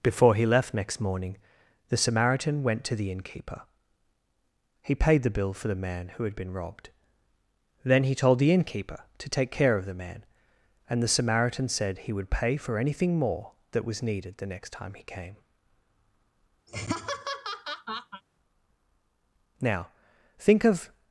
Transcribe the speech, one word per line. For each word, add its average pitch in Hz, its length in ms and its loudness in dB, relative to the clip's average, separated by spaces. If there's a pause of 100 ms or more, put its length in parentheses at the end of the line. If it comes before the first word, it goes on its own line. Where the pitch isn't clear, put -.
Before 120 300 6
he 113 140 2
left 120 260 2
next - 260 -4
morning, 95 380 -4 (520)
the 127 80 2
Samaritan 127 640 2
went 113 220 0
to 120 100 -2
the 101 160 -4
innkeeper. - 500 -10 (1200)
He 143 140 0
paid 156 260 6
the 123 80 2
bill 98 240 -2
for - 140 -6
the 104 80 0
man 92 400 -6
who - 80 -4
had 101 120 -4
been 92 180 -8
robbed. 92 360 -10 (960)
Then 131 220 4
he 135 100 0
told 127 240 6
the 143 120 6
innkeeper 170 500 0 (180)
to - 100 -12
take 131 220 -2
care 127 260 4
of 92 80 -4
the 98 80 -8
man, 90 320 -12 (640)
and 120 140 2
the 117 40 2
Samaritan 120 600 0
said 98 300 -2
he - 140 -6
would 98 180 -4
pay 123 260 0
for 113 220 -4
anything 165 400 0
more 104 320 -2 (200)
that 113 140 -2
was 110 180 -6
needed 98 340 -6
the 98 100 -8
next 92 240 -12
time 98 240 -12
he - 80 -20
came. 92 340 -14 (4000)
"Now, 98 280 -2 (500)
think 214 260 6
of 202 260 2 (200)